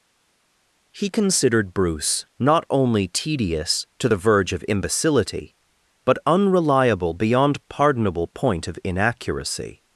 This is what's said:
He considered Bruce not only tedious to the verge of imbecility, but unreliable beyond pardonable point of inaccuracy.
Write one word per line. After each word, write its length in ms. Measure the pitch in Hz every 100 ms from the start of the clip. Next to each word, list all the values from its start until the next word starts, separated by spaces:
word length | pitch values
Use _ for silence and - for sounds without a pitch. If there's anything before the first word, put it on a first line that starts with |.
| _ _ _ _ _ _ _ _ _
He 180 | - 202
considered 640 | - 196 - 131 113 98
Bruce 520 | 98 90 78 - - - _
not 280 | 127 160 -
only 380 | 135 127 110 95
tedious 760 | - 156 151 95 78 78 - - _
to 100 | 123
the 100 | 101
verge 360 | 104 104 90
of 120 | 90 -
imbecility, 840 | 101 85 - 160 139 95 80 - _ _ _ _ _
but 140 | - -
unreliable 880 | - 175 202 185 156 135 127 98 87
beyond 540 | 87 110 123 143 139 _
pardonable 600 | - 143 127 104 85 85
point 380 | - 131 87 87
of 120 | 82
inaccuracy. 1000 | 98 90 110 - - 73 71 - 55 - _